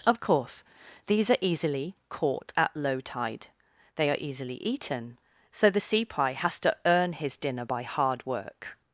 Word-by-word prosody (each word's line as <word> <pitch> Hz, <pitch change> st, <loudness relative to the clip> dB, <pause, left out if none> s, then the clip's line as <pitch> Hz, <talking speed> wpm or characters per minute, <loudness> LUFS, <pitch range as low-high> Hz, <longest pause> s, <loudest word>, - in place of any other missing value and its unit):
Of 235 Hz, +1 st, +5 dB
course, -, -, +1 dB, 0.4 s
these 215 Hz, +3 st, +3 dB
are 250 Hz, -, +8 dB
easily 165 Hz, -2 st, -1 dB
"caught" -, -, -2 dB
at -, -, +3 dB
low 135 Hz, -3 st, -1 dB
tide; -, -, -6 dB, 0.5 s
they 150 Hz, -2 st, +3 dB
are -, -, +2 dB
easily 130 Hz, -3 st, -7 dB
eaten, 125 Hz, -, -4 dB, 0.3 s
so 210 Hz, -1 st, +6 dB
the 205 Hz, +1 st, +1 dB
Sea 215 Hz, +2 st, +2 dB
pie 135 Hz, -, 0 dB
has 175 Hz, +6 st, 0 dB
to -, -, +2 dB
earn 175 Hz, 0 st, +5 dB
his 145 Hz, -4 st, -4 dB
dinner 125 Hz, -4 st, -4 dB
by 120 Hz, 0 st, -3 dB
hard 130 Hz, 0 st, 0 dB
work. 130 Hz, -2 st, -7 dB
145 Hz, 170 wpm, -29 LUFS, 130-190 Hz, 0.5 s, are